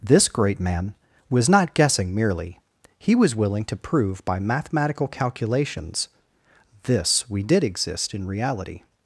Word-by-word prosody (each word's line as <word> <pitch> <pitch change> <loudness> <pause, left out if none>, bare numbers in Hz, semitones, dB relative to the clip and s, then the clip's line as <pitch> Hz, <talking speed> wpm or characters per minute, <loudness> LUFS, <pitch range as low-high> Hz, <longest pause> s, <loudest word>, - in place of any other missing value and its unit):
This - - +7
great 100 -1 0
man 90 +3 -4 0.3
was 125 -1 +3
not 190 -2 +5
guessing 125 - +3
merely; 95 -5 -2 0.4
he 215 - +3
was 210 - +4
willing 105 0 -1
to - - -6
prove 95 - -2
by 90 0 -2
mathematical 145 - -2
calculations 125 +1 -3 0.8
this 120 0 +2
we 100 -1 -4
did 175 - +3
exist 95 +1 -2
in 100 -3 -7
reality. 100 +1 -5
110 Hz, 140 wpm, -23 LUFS, 95-145 Hz, 0.8 s, This